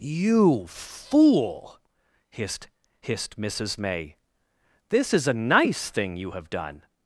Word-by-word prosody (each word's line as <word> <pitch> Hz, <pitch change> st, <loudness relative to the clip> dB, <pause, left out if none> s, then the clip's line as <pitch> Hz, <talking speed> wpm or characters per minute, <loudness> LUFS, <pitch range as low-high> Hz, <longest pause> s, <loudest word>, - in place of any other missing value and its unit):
"You 170 Hz, -, +3 dB
fool," 290 Hz, -, +1 dB, 0.5 s
hissed -, -, -8 dB, 0.3 s
hissed -, -, -6 dB
Missus 105 Hz, -1 st, -5 dB
May. 90 Hz, -7 st, -6 dB, 0.7 s
"This 240 Hz, +3 st, +1 dB
is 165 Hz, -9 st, +2 dB
a 135 Hz, -, +3 dB
nice 115 Hz, 0 st, +2 dB
thing 90 Hz, -4 st, -4 dB
you 95 Hz, 0 st, -9 dB
have 90 Hz, -4 st, -13 dB
done!" 75 Hz, -5 st, -8 dB
110 Hz, 120 wpm, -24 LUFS, -, 0.7 s, You